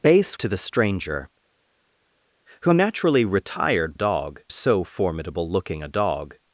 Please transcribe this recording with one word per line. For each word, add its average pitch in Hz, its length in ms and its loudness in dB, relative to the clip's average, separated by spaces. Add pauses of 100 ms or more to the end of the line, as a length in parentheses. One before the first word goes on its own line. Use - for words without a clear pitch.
Bass 180 360 4
to 113 100 -4
the 92 100 -2
stranger, 87 720 -2 (1300)
who 175 120 4
naturally 170 520 2
retired 98 680 0
dog 76 560 -4
so 104 340 0
formidable 82 640 -4
looking 82 360 -4
a 76 40 -12
dog. 76 500 -4 (160)